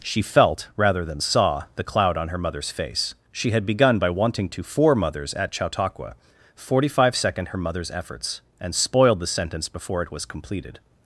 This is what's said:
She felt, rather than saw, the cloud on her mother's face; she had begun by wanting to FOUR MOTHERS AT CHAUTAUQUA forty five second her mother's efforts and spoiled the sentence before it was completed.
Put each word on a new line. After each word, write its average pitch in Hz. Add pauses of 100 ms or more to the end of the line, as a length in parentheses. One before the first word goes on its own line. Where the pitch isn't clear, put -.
She -
felt, 92
rather 95
than 76
saw, 82 (120)
the -
cloud 92
on 82
her 87
mother's 80
face; - (180)
she -
had 104
begun 113
by 90
wanting 98
to -
FOUR 147
MOTHERS 76
AT 95
CHAUTAUQUA 95 (400)
forty 135
five 127
second 92
her -
mother's 85
efforts - (180)
and 90
spoiled 127
the 85
sentence 80
before 87
it 82
was 76
completed. - (260)